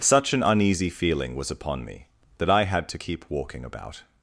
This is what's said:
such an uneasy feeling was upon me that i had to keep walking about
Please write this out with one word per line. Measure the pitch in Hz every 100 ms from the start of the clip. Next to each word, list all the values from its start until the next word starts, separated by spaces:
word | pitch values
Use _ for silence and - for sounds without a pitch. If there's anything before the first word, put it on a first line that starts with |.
such | - 139 139
an | 135
uneasy | 101 107 101 90 90
feeling | - 85 73 64
was | 65 67
upon | 71 76 67
me | 57 50 - _ _ -
that | 85
i | 101
had | 95 90 80
to |
keep | - - 82 -
walking | 73 65 64
about | 62 55 50 - _ _